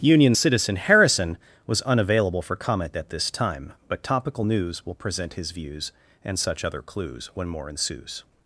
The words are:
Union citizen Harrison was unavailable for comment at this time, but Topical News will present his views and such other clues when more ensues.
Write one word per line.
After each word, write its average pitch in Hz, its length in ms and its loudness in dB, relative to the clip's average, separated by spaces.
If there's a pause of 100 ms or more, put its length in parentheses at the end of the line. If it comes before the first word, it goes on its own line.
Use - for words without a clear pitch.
Union 143 320 8
citizen 110 440 2
Harrison 98 600 4 (300)
was 113 140 0
unavailable 104 600 2
for 95 140 -6
comment 90 400 -4
at 80 140 -6
this 82 200 -6
time, 80 440 -6 (160)
but 87 120 -6
Topical 131 440 -4
News 98 420 -2
will 90 80 -8
present 87 400 -6
his 82 200 -8
views 76 380 -10 (320)
and 95 160 -6
such - 240 -4
other 78 200 -6
clues 67 500 -8
when 90 140 -6
more 78 200 -8
ensues. - 600 -8 (180)